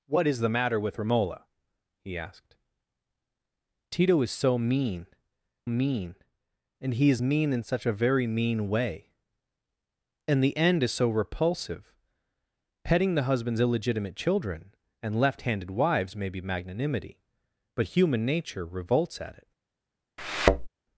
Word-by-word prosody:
"What 155 +3 +2
is 140 -4 +1
the 115 0 +2
matter 120 -1 +1
with 105 -1 -4
Romola?" 110 -5 0 0.6
he 90 -3 -8
asked. 80 -2 -12 1.3
"Tito 180 -1 +4
is 115 - -3
so 130 -2 +2
mean 120 -7 -1 0.6
mean, 120 -7 -1 0.7
and 130 -2 -2
he 145 +4 +5
is 125 -3 +3
mean 145 +3 +2
in 120 -2 -1
such 125 +3 -4
a 120 - +3
very 120 +4 +2
mean 115 -2 -1
way, 110 +1 -2 1.1
and 140 -3 +3
the 135 +2 +2
end 170 0 +4
is 120 - +2
so 120 +2 +2
repulsive. 115 - -2 0.9
Petting 180 +2 +3
the 140 -4 +1
husband's 120 -3 0
illegitimate 115 -4 0
children 100 - -2 0.3
and 110 0 -2
left 135 0 +2
handed 100 -6 -3
wives 110 - +1
may 100 -2 -4
be 95 0 -8
magnanimity, 95 +7 -5 0.5
but - - -2
human 145 -11 +3
nature 140 - -2
revolts 90 - -1
at - - -11
it." - - -26
120 Hz, 135 wpm, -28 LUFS, 105-140 Hz, 1.3 s, he